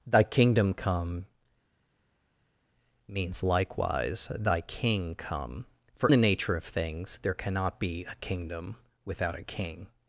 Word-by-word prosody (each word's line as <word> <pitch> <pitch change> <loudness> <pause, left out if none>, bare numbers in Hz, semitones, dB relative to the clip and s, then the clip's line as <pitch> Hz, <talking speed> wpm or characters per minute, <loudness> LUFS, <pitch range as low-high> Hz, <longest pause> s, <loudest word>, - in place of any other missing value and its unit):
"Thy 110 - +7
kingdom 115 -5 +5
come" 85 -2 -3 1.8
means 95 -2 -4
likewise 90 0 +1
"Thy 105 -6 +2
king 95 -8 -1
come," 65 -3 -7 0.3
for - - +3
the 145 - +9
nature 105 -5 +4
of - - -4
things 80 +3 -3
there 95 - +1
cannot 95 -1 -3
be 90 -3 -3
a - - -9
kingdom 90 +3 -7 0.3
without - - -3
a - - -12
king. 85 +4 -8
95 Hz, 125 wpm, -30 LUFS, 85-100 Hz, 1.8 s, the